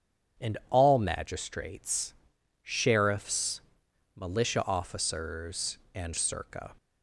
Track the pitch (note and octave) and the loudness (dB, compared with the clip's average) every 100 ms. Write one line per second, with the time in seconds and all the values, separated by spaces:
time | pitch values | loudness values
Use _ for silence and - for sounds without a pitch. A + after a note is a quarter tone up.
0 | _ _ _ _ A#2+ G#2 - B2+ C#3+ C3+ | _ _ _ _ -6 -6 2 6 8 6
1 | F#2+ D#2+ D2+ - - - F2 F#2+ - - | 4 -2 -4 -6 -6 -8 -8 -12 -6 -4
2 | - - _ _ _ _ - - C3 A2 | -4 -12 _ _ _ _ -6 0 4 6
3 | G2+ G#2 - - - - - _ _ _ | 4 2 -2 -2 -2 -6 -12 _ _ _
4 | _ - F2+ G2+ A#2 A2+ - F#2 F2 G2 | _ -10 -2 0 2 0 2 0 -2 -4
5 | - D#2+ D#2+ E2 E2+ - - - _ - | -2 -2 -6 -8 -8 -6 -6 -8 _ -8
6 | E2+ E2 E2+ - - - - - _ _ | -6 -2 -4 -4 -8 -12 -12 -18 _ _